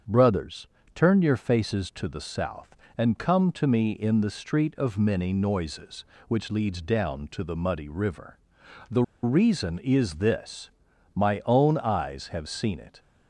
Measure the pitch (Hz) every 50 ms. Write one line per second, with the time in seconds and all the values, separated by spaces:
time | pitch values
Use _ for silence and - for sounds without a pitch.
0 | _ - 101 120 127 123 98 85 65 - - - - _ _ _ _ _ _ -
1 | 156 175 196 196 175 151 131 113 - - 123 117 104 - - 101 92 - _ -
2 | - 82 67 76 - - - - 87 - - - - _ - _ - - - -
3 | 117 120 110 - - - 185 190 185 180 - - 151 143 120 113 110 110 104 -
4 | 104 110 110 110 104 104 - - - - - 151 151 156 - - - 123 92 104
5 | 104 107 101 90 90 90 95 98 101 101 104 92 82 78 - - - - - -
6 | - _ - - - _ 117 110 - - 104 110 107 104 90 90 80 - 113 110
7 | 98 78 67 69 73 - - - 92 80 85 82 85 92 98 82 73 73 76 90
8 | 104 107 - - - - - _ _ _ _ _ - - - - - - 107 123
9 | 120 - _ _ - 120 127 170 226 233 196 - - 85 82 90 - 131 127 139
10 | 123 92 78 78 101 110 101 - - - - - - - _ _ _ _ _ _
11 | _ _ _ 92 101 104 104 101 - - 120 131 143 151 156 151 123 113 104 87
12 | 73 69 71 - - - - 85 76 - - - - 113 87 - - - _ -
13 | _ _ _ _ _